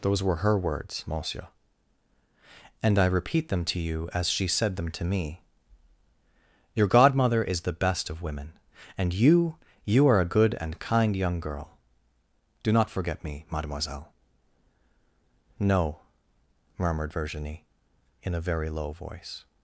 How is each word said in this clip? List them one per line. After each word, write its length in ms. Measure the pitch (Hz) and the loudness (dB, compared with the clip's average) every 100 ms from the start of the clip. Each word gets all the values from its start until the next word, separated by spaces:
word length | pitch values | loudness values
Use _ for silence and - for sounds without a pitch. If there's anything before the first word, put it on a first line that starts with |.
Those 220 | 98 98 | 0 0
were 140 | 95 80 | 0 0
her 200 | 104 104 | 2 2
words, 460 | 87 73 - - | 0 -4 -8 -10
Monsieur; 440 | - 80 - - - _ _ _ _ _ _ _ _ _ - - - _ | -6 -6 -6 -10 -14 _ _ _ _ _ _ _ _ _ -20 -20 -20 _
and 160 | 110 101 | 2 4
I 80 | |
repeat 440 | 92 92 - 160 - | 4 2 0 -4 -2
them 140 | 90 | -4
to 140 | 85 90 | -2 -4
you 300 | 82 80 82 | -4 -4 -4
as 140 | 90 87 | -4 -2
she 200 | - 92 | -2 -2
said 300 | - 107 92 | 0 -2 -2
them 100 | 87 | -6
to 140 | - | -4
me.'' 380 | 87 98 78 85 _ _ _ - _ _ _ _ _ _ _ _ _ | -2 -2 -4 -10 _ _ _ -20 _ _ _ _ _ _ _ _ _
Your 140 | - 101 | 0 4
godmother 560 | 120 135 135 127 117 | 6 6 4 2 0
is 180 | 107 87 | 0 -2
the 120 | - | -4
best 340 | 82 92 90 - | 0 0 0 -6
of 140 | 82 | -8
women, 320 | 85 73 73 - _ - - - | -6 -8 -10 -16 _ -20 -14 -2
and 180 | 90 | -2
you, 420 | 92 127 175 170 160 _ _ | 4 6 6 2 -6 _ _
you 240 | - 117 143 | 0 4 6
are 120 | 104 | 4
a 140 | 87 | 4
good 220 | 107 110 - | 4 2 2
and 200 | 80 - | -6 -8
kind 360 | - 113 110 95 | -2 2 2 2
young 240 | 92 87 | 0 -2
girl. 360 | 78 71 - _ _ _ _ _ _ _ _ _ | -4 -8 -10 _ _ _ _ _ _ _ _ _
Do 100 | 110 | 2
not 180 | 113 107 | 2 2
forget 340 | 95 85 78 | -2 -4 -6
me, 200 | 80 73 - | -8 -10 -6
Mademoiselle!" 600 | 78 76 73 73 71 - _ _ _ _ _ _ _ _ _ _ _ _ _ _ _ | -6 -4 -6 -6 -8 -14 _ _ _ _ _ _ _ _ _ _ _ _ _ _ _
No," 420 | 101 95 80 73 _ _ _ _ _ _ _ - | 2 2 2 -4 _ _ _ _ _ _ _ -2
murmured 340 | 87 78 78 | -2 0 -4
Virginie, 540 | 82 76 78 76 76 _ _ _ _ _ _ | -4 -6 -6 -8 -10 _ _ _ _ _ _
in 100 | 92 | -4
a 60 | 85 | -4
very 300 | 85 82 78 | -2 -2 -2
low 240 | 78 73 | -4 -6
voice. 500 | 82 78 - - - _ _ | -8 -12 -12 -14 -18 _ _